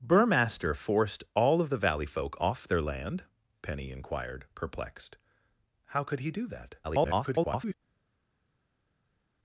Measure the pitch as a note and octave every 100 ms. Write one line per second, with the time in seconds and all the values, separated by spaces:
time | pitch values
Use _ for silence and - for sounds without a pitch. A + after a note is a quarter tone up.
0 | A#2+ F#3 A#3+ D3 A#2 - E2+ C#2+ - G#2
1 | G#2 - - G#2 B2 E3 D#3 B2+ F#2 D2+
2 | C#2+ - C#2 - F2 B2+ - F2 D2+ C#2
3 | F2+ F3+ - _ _ _ - C#2+ C2+ C2
4 | - C#2+ B1 C2 - - - - B1+ -
5 | - - _ _ _ _ _ _ _ C#3+
6 | C#3 C#3 D3 G3 A#3 B1+ A#1+ - D2+ D3
7 | D#3 F#2+ C3+ C3+ E3+ B2 A3 - _ _
8 | _ _ _ _ _ _ _ _ _ _
9 | _ _ _ _